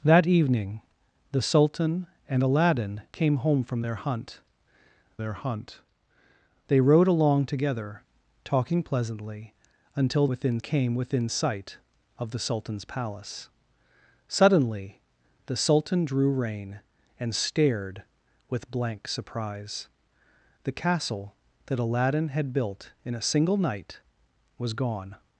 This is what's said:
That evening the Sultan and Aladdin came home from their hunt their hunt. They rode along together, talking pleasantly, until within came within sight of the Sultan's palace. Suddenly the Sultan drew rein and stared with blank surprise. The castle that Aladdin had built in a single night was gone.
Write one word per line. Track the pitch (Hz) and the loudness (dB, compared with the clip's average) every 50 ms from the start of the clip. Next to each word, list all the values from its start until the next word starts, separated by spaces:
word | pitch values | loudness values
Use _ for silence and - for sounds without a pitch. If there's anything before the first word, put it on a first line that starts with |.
| - | 6
That | 151 160 175 160 | 6 6 6 6
evening | 170 180 170 156 131 123 110 101 95 107 110 _ _ _ _ _ _ _ _ _ _ | 6 4 4 4 4 2 0 0 -4 -8 -10 _ _ _ _ _ _ _ _ _ _
the | - 131 - | -2 -2 -2
Sultan | - - 156 151 151 - - 165 156 165 180 175 _ _ _ _ | 2 4 4 4 4 2 -2 -2 0 0 -2 -6 _ _ _ _
and | - 139 127 | -2 0 2
Aladdin | 135 131 135 147 170 175 156 123 107 98 101 107 - _ | 2 2 4 4 4 2 2 0 -2 -4 -6 -10 -12 _
came | - - 165 151 147 | -4 0 2 2 2
home | 131 110 156 147 135 120 | 2 2 2 2 2 0
from | - 127 120 | -2 -4 -4
their | 120 117 113 | -4 -4 -6
hunt | 107 - 143 127 113 110 - - - _ _ _ _ _ _ _ _ _ _ _ _ _ _ _ | -4 -4 -4 -4 -4 -6 -12 -18 -20 _ _ _ _ _ _ _ _ _ _ _ _ _ _ _
their | - 110 110 104 | -8 -8 -8 -8
hunt. | - - 135 117 104 - - - - _ _ _ _ _ _ _ _ _ _ _ _ _ _ _ _ _ | -6 -6 -6 -6 -6 -8 -12 -20 -20 _ _ _ _ _ _ _ _ _ _ _ _ _ _ _ _ _
They | - 143 135 | 2 4 6
rode | 127 135 151 170 180 | 8 8 8 8 8
along | 190 175 160 156 147 143 143 139 | 6 4 4 4 4 4 2 2
together, | - 147 127 139 143 127 113 107 104 104 - _ _ _ _ _ _ _ _ _ | 0 -2 -2 -2 -2 -2 -4 -6 -10 -12 -16 _ _ _ _ _ _ _ _ _
talking | - 139 131 123 - 165 175 | -2 0 0 0 2 -2 -2
pleasantly, | 165 - 143 123 120 110 113 107 104 107 107 107 110 110 _ _ _ _ _ _ _ _ _ | 0 0 -2 -2 -2 -2 -6 -8 -10 -10 -12 -12 -14 -18 _ _ _ _ _ _ _ _ _
until | 143 139 123 - 151 143 | 0 0 2 2 2 2
within | 139 127 - - 127 120 | 2 0 0 0 0 0
came | 117 - - - 147 127 120 120 | 0 -2 0 0 0 2 2 0
within | 123 123 - - 127 117 113 | -2 -2 0 0 0 0 -2
sight | - - - 143 110 98 98 - - - _ _ _ _ _ _ _ - | -2 -2 -2 -2 -2 -4 -8 -14 -20 -20 _ _ _ _ _ _ _ -10
of | 123 113 | -8 -6
the | 117 113 | -6 -6
Sultan's | - - 123 110 - - 110 101 - | -4 -4 -4 -4 -4 -6 -8 -8 -8
palace. | - - 135 123 110 101 104 101 - - - - _ _ _ _ _ _ _ _ _ _ _ _ _ _ _ _ | -8 -8 -6 -6 -6 -8 -10 -14 -16 -16 -16 -18 _ _ _ _ _ _ _ _ _ _ _ _ _ _ _ _
Suddenly | _ - - 190 196 196 165 131 117 110 101 98 95 - _ _ _ _ _ _ _ _ _ _ | _ 4 6 6 8 8 6 4 2 -2 -6 -10 -12 -16 _ _ _ _ _ _ _ _ _ _
the | - 127 | -6 -4
Sultan | - - - 151 156 151 - 190 180 170 | -2 2 4 4 4 4 0 0 0 0
drew | 131 131 135 139 139 | 0 0 2 2 2
rein | 139 131 123 110 107 104 101 98 101 104 _ _ _ _ _ _ _ _ | 2 0 -2 -4 -4 -8 -8 -10 -14 -16 _ _ _ _ _ _ _ _
and | 123 117 104 | -6 -4 -4
stared | - - - _ - 151 139 117 104 98 95 92 101 - _ _ _ _ _ _ _ _ _ | -4 -6 -2 _ 2 2 2 2 0 -6 -10 -12 -14 -18 _ _ _ _ _ _ _ _ _
with | 127 117 - _ | -6 -6 -6 _
blank | - 123 120 117 110 101 - | -4 -4 -4 -4 -6 -8 -10
surprise. | - - - 107 - - 117 110 104 101 104 104 104 - - - _ _ _ _ _ _ _ _ _ _ _ _ _ _ _ _ | -8 -8 -8 -10 -8 -8 -8 -6 -6 -8 -10 -12 -12 -12 -12 -14 _ _ _ _ _ _ _ _ _ _ _ _ _ _ _ _
The | 139 | -8
castle | - - - 175 175 165 - - 113 98 101 101 _ _ _ _ _ _ _ | -8 -2 0 0 0 0 -2 -6 -6 -6 -8 -12 _ _ _ _ _ _ _
that | - 135 117 | -4 -2 -2
Aladdin | 120 113 120 123 127 131 143 151 160 151 | 0 0 0 2 0 0 0 0 -2 -2
had | 131 156 147 135 127 | -4 -4 -4 -2 -2
built | 139 120 101 98 _ - - _ _ _ | -2 -2 -2 -6 _ -16 -20 _ _ _
in | 123 120 | -8 -8
a | 113 | -6
single | - - - 151 156 175 202 202 | -4 0 0 2 2 2 2 0
night | 185 139 107 101 - - - - _ _ _ _ _ _ _ _ _ _ _ | 0 -2 -2 -6 -10 -16 -20 -20 _ _ _ _ _ _ _ _ _ _ _
was | _ 123 117 | _ -6 -6
gone. | 110 113 135 120 110 101 95 98 98 - _ _ _ | -4 -2 -4 -4 -4 -6 -8 -12 -16 -18 _ _ _